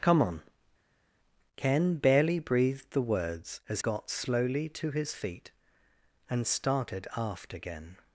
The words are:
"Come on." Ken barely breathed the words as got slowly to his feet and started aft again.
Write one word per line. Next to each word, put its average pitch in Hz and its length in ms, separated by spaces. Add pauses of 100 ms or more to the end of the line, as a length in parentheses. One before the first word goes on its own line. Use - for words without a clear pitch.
"Come 170 180
on." 87 220 (1160)
Ken 160 400
barely 147 420
breathed 131 540
the 135 100
words 85 640
as 110 120
got 107 320
slowly 127 600
to 156 220
his 147 220
feet - 380 (760)
and 123 180
started 131 580 (120)
aft 107 360
again. 85 440 (180)